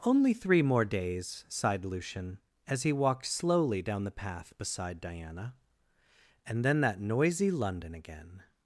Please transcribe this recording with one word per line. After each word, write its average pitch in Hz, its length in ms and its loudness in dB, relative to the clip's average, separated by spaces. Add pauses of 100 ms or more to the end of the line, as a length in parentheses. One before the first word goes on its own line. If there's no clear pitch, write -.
"Only 262 300 4
three 185 300 4
more 127 200 4
days," 90 640 -4
sighed 98 380 -2
Lucian 92 540 -6 (260)
as 135 160 -4
he 156 100 2
walked 135 360 2
slowly 160 560 2
down 101 200 -2
the 101 160 -6
path 92 380 -8
beside 90 420 -6
Diana, 85 560 -10 (880)
"and 117 220 -2
then 147 160 4
that 107 180 2
noisy 165 520 2
London 92 420 -2
again." 82 480 -16 (240)